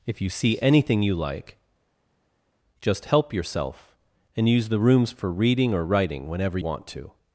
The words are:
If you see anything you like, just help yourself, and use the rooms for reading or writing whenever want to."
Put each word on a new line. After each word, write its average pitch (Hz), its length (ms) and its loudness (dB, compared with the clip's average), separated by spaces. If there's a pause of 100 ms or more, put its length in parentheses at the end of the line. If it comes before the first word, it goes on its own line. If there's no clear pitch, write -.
If - 140 -8
you 95 100 -2
see 110 320 0
anything 135 420 4
you 101 120 0
like, 78 420 -6 (1200)
just - 260 -2
help 147 260 0
yourself, 80 640 -8 (400)
and 113 120 2
use 117 200 2
the 110 100 0
rooms 123 320 4
for 95 200 -6
reading 120 420 0
or 85 120 -2
writing 80 440 -2
whenever 92 300 -4
want 80 300 -6
to." 71 220 -14 (240)